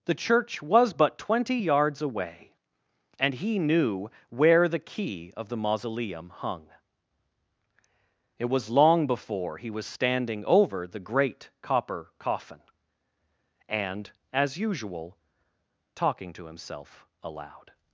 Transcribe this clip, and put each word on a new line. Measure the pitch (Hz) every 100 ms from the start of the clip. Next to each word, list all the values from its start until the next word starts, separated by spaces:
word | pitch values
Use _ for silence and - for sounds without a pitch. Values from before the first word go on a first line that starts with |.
The | -
church | 160 - 240 - -
was | 151 220 247
but | 147 147 -
twenty | - 233 240 254
yards | 185 143 147 143
away, | 151 107 87 85 - _ _ _ _ _ _ -
and | 139
he | 127 202 214
knew | 151 165 131 95 104 - _
where | 120 156 170 175
the | 160
key | - - 185 90 87 -
of | 107
the | 117
mausoleum | 107 107 117 113 113 82 87
hung. | - 120 87 78 _ _ _ _ _ _ _ _ _ _ _ _ _ _ _ _ _
It | 120
was | 131 107
long | 127 156 170 143
before | 120 - 101 87 78
he | 117
was | 107 104
standing | - 127 127 117 107 104
over | 185 175 98 90
the | 104
great | 92 127 139 - - _
copper | - 131 - 90 82 _
coffin, | 131 104 - 76 _ _ _ _ _ _ _ _ _ _ _
and, | 107 98 98 104 _ _
as | 135 143 139
usual, | 220 160 107 85 85 _ _ _ _ _ _ _ _
talking | - 160 127 90
to | 82 82
himself | 85 - 73 71 - _ _
aloud. | 85 76 73 - - _ _